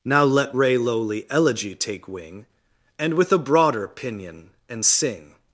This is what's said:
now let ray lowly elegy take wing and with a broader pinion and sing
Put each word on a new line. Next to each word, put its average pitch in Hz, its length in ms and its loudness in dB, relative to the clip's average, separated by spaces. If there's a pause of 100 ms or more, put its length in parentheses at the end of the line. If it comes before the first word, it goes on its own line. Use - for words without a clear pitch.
now 143 200 4
let 135 340 2
ray 127 240 2
lowly 113 500 -2
elegy 117 460 0
take 104 320 -8
wing 95 400 -14 (540)
and 160 140 -2
with 180 180 2
a 190 60 4
broader 135 500 2
pinion 92 640 -12 (180)
and 113 160 -6
sing 101 520 -2 (180)